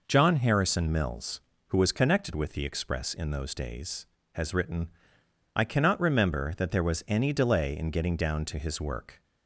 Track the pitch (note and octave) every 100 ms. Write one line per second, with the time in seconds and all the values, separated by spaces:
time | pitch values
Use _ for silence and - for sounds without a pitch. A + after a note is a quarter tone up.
0 | - C#3 E3 D#3+ A#2+ G#2 F#2 F#2 E2 D#2+
1 | C2 A#1 - - _ _ _ F#2+ F#2 -
2 | C3+ G3 - D2+ D2 - C#2+ - - C2
3 | C#2 - D#2+ C#2+ C#2 - B1 A#1+ - -
4 | - _ _ - D#2+ F2+ E2 E2+ E2+ _
5 | _ _ _ _ _ - A2 C#3+ D#3+ G3+
6 | E3+ C3 G2 D2 C#2+ - F#2 G2+ E2+ E2
7 | - G#2+ C#3 C#3+ A#2+ G2 C#2+ D2+ D#2+ E2+
8 | E2+ E2 D#2+ D#2 D2+ D#2 D#2+ - D2+ A#1+
9 | - - _ _